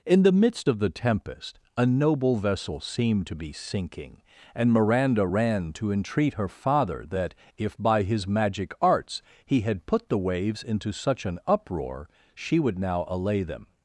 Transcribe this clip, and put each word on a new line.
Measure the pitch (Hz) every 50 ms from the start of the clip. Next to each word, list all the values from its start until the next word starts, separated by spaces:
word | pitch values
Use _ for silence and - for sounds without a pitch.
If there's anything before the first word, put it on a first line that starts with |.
| _
In | - 180 190 185
the | 196
midst | 185 190 220 240 - - -
of | 151 120 101
the | 104 95
tempest | - - - 123 110 101 _ - 64 - - - - _ _ _ _
a | - 123
noble | 123 127 131 147 156 156 135 131 127 123
vessel | 107 95 101 98 - - - 78 71
seemed | - - - - 120 117 110 101 87
to | - 82
be | 76 80 76
sinking, | 71 - - - - 101 90 82 - - 73 71 - - _ _ _ - - - _
and | - 120 120
Miranda | 117 113 110 104 117 127 135 135 123 104 98
ran | 90 92 104 117 117 110 98 87 80 78
to | - 113 104
entreat | 101 101 95 - - 151 151 143 -
her | - 101 90
father | - - - 139 143 147 131 90 78 60 - 80
that, | 95 95 90 82 - _ - - _
if | - 107 104 - -
by | 101 113 110 107 98
his | 92 113 107 92
magic | 95 101 110 110 104 98 107 95 - - _
arts | - 185 165 92 69 - - - _ _ - _ _
he | - 143 127
had | 98 113 107 87 _
put | - - - _ _
the | 131
waves | 104 90 92 90 90 95 107 110 -
into | - 120 110 101 - 107
such | 101 - - 139 131 - -
an | 101 87 87 _
uproar, | - 202 214 _ - 92 80 67 64 65 67 - _ _ _ _ _ _
she | - - - 160 170
would | 151 120 92
now | 90 95 92 87 87 87
allay | - 92 90 92 101 104 101
them. | 95 80 71 58 - _ _ _